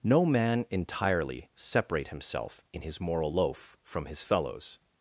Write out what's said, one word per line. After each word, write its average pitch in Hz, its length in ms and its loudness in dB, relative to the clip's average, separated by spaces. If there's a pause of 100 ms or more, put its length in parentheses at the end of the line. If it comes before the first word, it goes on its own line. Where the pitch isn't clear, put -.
No 147 220 6
man 117 460 2
entirely 87 840 0
separate 82 520 -2
himself 69 540 -8 (100)
in 80 100 -8
his 80 200 -8
moral 82 320 0
loaf 82 520 0
from - 220 -6
his - 180 -10
fellows. 71 560 -2 (220)